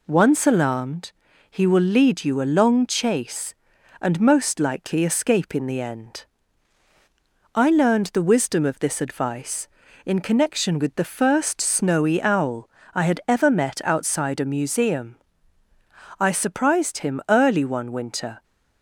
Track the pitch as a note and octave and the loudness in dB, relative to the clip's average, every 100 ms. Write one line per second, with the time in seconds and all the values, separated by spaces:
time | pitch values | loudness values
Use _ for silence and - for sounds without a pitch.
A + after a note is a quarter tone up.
0 | - D#3 A3 D4 D4 G#3 C#3 B2+ B2+ E3 | 0 4 4 4 4 4 2 0 -4 -8
1 | - _ _ _ _ - F#3 F#3 F3+ G#3+ | -12 _ _ _ _ -2 2 4 4 4
2 | C4+ F#3 D3 C3+ C3+ D#3+ A3+ A#3+ B3 - | 4 2 -2 -2 0 2 4 2 0 -2
3 | A#3+ E3 A#2+ - - _ _ _ _ - | -2 -4 -6 -12 -12 _ _ _ _ -6
4 | F#3 E3 A#3 D4 - - C#3+ C3 - D#3 | -2 2 4 4 0 -2 -2 -4 -4 -2
5 | E3+ - - A3 - C#3+ C3 C3 A#2+ A2+ | -2 -2 0 0 0 -6 -4 -6 -6 -10
6 | A2+ - - _ _ _ _ _ _ _ | -16 -20 -20 _ _ _ _ _ _ _
7 | _ _ _ _ _ - C4+ D#4+ B3+ A3 | _ _ _ _ _ 0 4 4 4 2
8 | G3 G3 E3+ A#3+ - F3 C#3+ - D3 - | 0 0 2 2 2 0 0 -2 -4 -4
9 | C#3 - B2+ A#2+ - - - _ _ - | -8 -4 -6 -6 -10 -12 -12 _ _ -14
10 | - F#3+ F#3 A3+ D#4 - - D#3+ D3 - | -4 -4 0 0 0 -2 -2 -2 -2 -4
11 | E3+ - C4 D4 D4+ - - - F#3 E3 | -6 0 2 2 -2 -6 -4 -2 0 2
12 | D#3 E3+ G#3 G3+ C#3 A#2 - _ - - | 0 0 0 0 -2 -6 -14 _ -8 -2
13 | E3+ F3 - A#3+ D4+ G#3 C3+ - - D#3+ | -2 -2 -2 2 2 2 -2 -4 -2 -2
14 | - - C#3 C#3 C#3 C#3+ C#3+ - A#3 C#3+ | -2 -4 -4 -2 -2 -2 -2 0 0 -2
15 | A#2 A#2 _ _ _ _ _ _ _ - | -6 -18 _ _ _ _ _ _ _ -20
16 | - - F#3+ - F#3+ - C4+ F4 D#4+ - | -20 -2 -2 0 -4 0 0 2 -2 -4
17 | D3 C3+ - A3 C#4 F#3 C3+ B2+ A#2+ B2 | -6 -6 2 4 4 2 -2 -4 -6 -8
18 | A#2+ - A#2 A2 _ _ _ _ | -8 -8 -10 -12 _ _ _ _